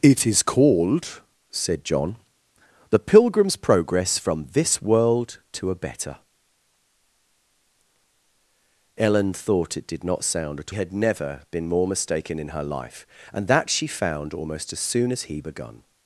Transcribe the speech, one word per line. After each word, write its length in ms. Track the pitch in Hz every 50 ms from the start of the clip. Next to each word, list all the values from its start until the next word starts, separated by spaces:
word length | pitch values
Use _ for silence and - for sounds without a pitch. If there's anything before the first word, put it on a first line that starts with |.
| -
"It 220 | 139 135 - -
is 160 | 117 104 -
called," 800 | - - - 123 139 147 107 85 85 92 131 170 - - - - _ _ _ _ _ _
said 320 | - - - - 85 73 -
John, 340 | - 80 69 71 87 113 - _ _ _ _ _ _ _ _ _ _ _ _ _ _
"The 80 | -
Pilgrim's 580 | 110 - - - 214 240 240 180 214 202 196 -
Progress 640 | - - - 110 90 82 - 90 90 92 - -
from 300 | - - 92 80 78 76
this 340 | 65 85 147 165 - - -
World 580 | - 101 113 113 117 117 117 120 120 - - - _ _
to 180 | - - - 92
a 60 | 92
better." 420 | 87 - 73 62 - - 73 65 - _ _ _ _ _ _ _ _ _ _ _ _ _ _ _ _ _ _ _ _ _ _ _ _ _ _ _ _ _ _ _ _ _ _ _ _ _ _ _ _ _ _ _ _ _ _ _ _ _ _ _ _ _ _ _
Ellen 340 | - 110 107 104 104 98 98
thought 460 | 92 - - - 104 90 82 - -
it 80 | - -
did 180 | - 85 76 -
not 200 | 87 90 - -
sound 360 | - - 85 80 73 73 71
at 140 | 76 -
had 220 | 95 107 95 85 95
never 480 | 101 110 113 101 - 76 71 71 69 - _
been 160 | - 85 82
more 200 | 85 87 90 92
mistaken 520 | 92 98 - - - 82 78 78 - 82 78
in 100 | 76 73
her 140 | 76 76 73
life, 420 | 73 71 67 62 58 - - - _ - - - - -
and 140 | 104 101
that 220 | 92 131 160 - -
she 180 | - - 156
found 460 | 151 - - 104 85 78 73 73 76 78
almost 380 | 80 78 78 78 78 - -
as 80 | - -
soon 320 | - - - 120 123 123
as 120 | 123 123 -
he 180 | - 76 76
begun. 420 | 67 80 73 - 65 57 57 55 _ _ _ _ _